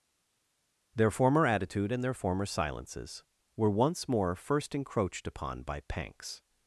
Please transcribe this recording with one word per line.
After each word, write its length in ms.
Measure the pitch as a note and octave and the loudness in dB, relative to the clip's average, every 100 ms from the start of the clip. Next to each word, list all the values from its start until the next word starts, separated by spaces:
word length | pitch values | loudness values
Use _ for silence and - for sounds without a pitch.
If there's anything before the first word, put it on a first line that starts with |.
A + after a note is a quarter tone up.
| _ _ _ _ _ _ _ _ _ A2+ | _ _ _ _ _ _ _ _ _ 2
Their 140 | A2 | 2
former 340 | - C3 D3+ | 6 4 6
attitude 460 | D3 G#2 F#2 G#2 G2+ | 4 2 0 -2 0
and 140 | B2 | 0
their 100 | B2+ | -2
former 320 | B2+ F#2+ F#2+ | -2 0 0
silences 760 | G2+ - D2+ A#1+ - C2 A#1+ - _ _ _ - | -2 -2 -2 -4 -8 -12 -12 -14 _ _ _ 0
were 140 | A2 | 2
once 360 | G2+ C#3 F3 - | 4 2 2 -2
more 280 | A#2 F2+ | 0 2
first 400 | F2+ - D3 - | -2 -2 -2 0
encroached 520 | C#3+ C3+ - F#2+ - - | -6 -2 -2 -2 -4 -10
upon 360 | - C#2+ B1+ | -8 -8 -8
by 180 | B1+ C#2+ | -8 -10
Pancks. 640 | - - A#1 - - - _ _ | -8 -8 -8 -12 -14 -14 _ _